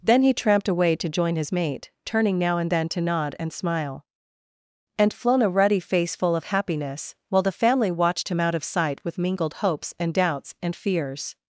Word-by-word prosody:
Then 235 +7 +6
he 265 0 +6
tramped 205 -4 +2
away 175 -3 +3
to 165 - -4
join 170 +1 0
his 155 -2 -3
mate, 175 -6 -3
turning 215 -4 +1
now 175 0 +1
and 170 0 -2
then 165 -1 +1
to 175 0 -3
nod 165 -4 -1
and 165 -1 -5
smile 155 -5 -4 0.9
and 210 0 +4
flown 250 +1 +2
a 215 - +4
ruddy 195 +2 +4
face 175 -1 0
full 175 -2 +1
of 165 - -3
happiness, 155 -8 -3
while 190 0 +3
the 195 0 0
family 235 -1 +3
watched 175 0 0
him 175 -2 -1
out 170 0 +1
of 165 -2 -2
sight 155 -5 -1
with 170 - -5
mingled 175 -3 -1
hopes 180 -8 -2
and 170 -1 -2
doubts 170 -6 0
and 175 -1 -3
fears. 155 -9 -3
175 Hz, 205 wpm, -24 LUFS, 165-195 Hz, 0.9 s, Then